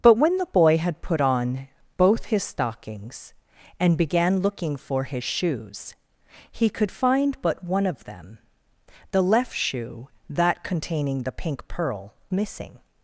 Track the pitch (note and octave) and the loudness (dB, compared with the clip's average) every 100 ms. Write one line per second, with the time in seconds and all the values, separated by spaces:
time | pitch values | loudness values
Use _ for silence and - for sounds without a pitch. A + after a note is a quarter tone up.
0 | A#3 A3 D#4 F#4 F#4 G3 D#3+ D#3+ F3 D#3 | 8 8 4 2 0 4 6 4 0 -4
1 | - D#3+ C3+ B2+ B2 C3 C3+ _ _ - | -4 0 2 2 -2 -4 -10 _ _ 2
2 | F#3 A3+ - G#3 - - B2 A2+ - G#2 | 2 4 0 -2 -2 -4 -4 -4 -12 -12
3 | G#2 - - - _ _ - - F3+ D#3+ | -12 -16 -20 -20 _ _ -20 0 2 4
4 | D#3+ F3 F3 F#3+ G3 G3+ D#3+ C#3+ - C3+ | 2 2 2 2 0 -2 -4 -4 -4 -4
5 | C3 B2+ - - F3 B2 G#2 G2+ - - | -2 -6 -6 -2 -2 -2 -8 -16 -18 -20
6 | _ _ _ - - - A3+ - G#3 - | _ _ _ -20 -20 -2 0 0 -4 0
7 | B3 C4+ C#4+ C4+ E3+ - E3+ F#3+ F#3+ D3 | 0 2 0 0 -2 -4 -4 -2 -2 -4
8 | - F#2 E2+ A2 _ _ _ _ _ - | -12 -16 -16 -20 _ _ _ _ _ -20
9 | - F#3+ F#3 A3 B3+ - - B2+ A#2 - | -2 0 4 2 0 -6 -4 -4 -8 -10
10 | C3 _ - C#3+ F3 - - E3+ - D#3+ | -14 _ -8 0 0 0 -4 -4 -2 -2
11 | C#3+ C3+ B2 - D#3+ C#3+ - - D#3 G#2 | -2 -2 -4 -6 -6 -6 -6 -4 -4 -4
12 | G2+ _ _ F#3 G#3 - E3 B2+ _ _ | -10 _ _ -2 -2 -6 -14 -16 _ _